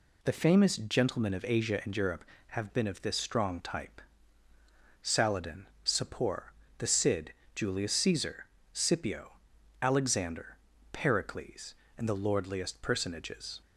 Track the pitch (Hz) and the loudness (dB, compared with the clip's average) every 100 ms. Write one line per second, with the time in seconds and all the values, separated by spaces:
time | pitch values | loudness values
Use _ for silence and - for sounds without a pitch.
0 | _ _ - - 160 190 196 - 107 - | _ _ -2 4 6 8 6 2 0 2
1 | 127 - 107 95 104 117 110 101 107 101 | 4 2 0 -2 0 0 0 -2 -2 0
2 | 95 82 - - - - 104 131 107 92 | 0 -2 -12 -20 -8 -8 -4 -2 -2 -4
3 | 110 - - 120 98 87 - 82 - - | -4 -4 -2 -2 -2 -4 -6 -8 -10 -18
4 | - _ - - - - - - - - | -20 _ -20 -20 -20 -20 -20 -20 -20 -12
5 | - - 110 98 82 90 101 - - - | -2 2 4 2 -4 -12 -18 -4 -2 -2
6 | 127 - 117 87 - - - - 113 - | -4 -2 -2 -2 -8 -20 -20 -8 0 2
7 | 143 90 78 - - - 101 95 101 - | 2 0 -4 -18 -14 -4 -2 -2 0 2
8 | 196 160 90 - - _ - - - 170 | 4 2 0 -8 -18 _ -14 -4 0 2
9 | 107 73 - - - - - - 127 139 | 0 -6 -10 -20 -20 -20 -20 -2 2 2
10 | 131 107 85 82 - - _ _ - - | 2 0 -2 -6 -10 -20 _ _ -14 -2
11 | 147 104 - 95 - - - - _ - | 2 2 0 -12 -14 -14 -16 -16 _ -6
12 | 113 98 104 101 92 95 90 - - 120 | -2 0 2 0 0 -6 -6 -6 -2 0
13 | 95 82 - - - - _ | -2 -8 -10 -12 -12 -14 _